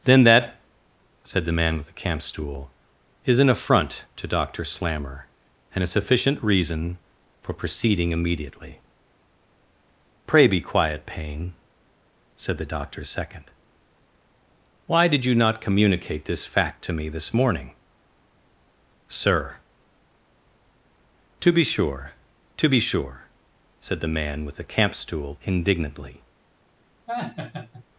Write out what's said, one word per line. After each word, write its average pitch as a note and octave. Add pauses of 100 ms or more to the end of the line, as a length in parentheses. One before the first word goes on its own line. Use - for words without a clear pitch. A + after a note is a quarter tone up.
'Then, C3
that,' A#2 (600)
said F2+
the E2+
man E2
with D2+
the -
camp D#2+
stool, C#2 (520)
'is B2
an C#3
affront G2+ (120)
to -
Doctor E2
Slammer, C#2+ (440)
and F#2
a -
sufficient B2+
reason F2 (420)
for -
proceeding F2
immediately.' D#2 (1400)
'Pray D3+
be F#2+
quiet, D#2
Payne,' D#2 (840)
said F2
the D#2+
doctor's D2+
second. - (1300)
'Why E3+
did C#3+
you B2+
not A2
communicate G2
this E2+
fact -
to F2+
me D#2
this D#2
morning, F#2+ (1300)
Sir?' D#2+ (1800)
'To F3
be E3
sure C#2 (440)
to D#3
be C3+
sure,' C#2 (500)
said E2+
the E2
man D2+
with D2
the -
camp G#2
stool D2
indignantly. E2 (1800)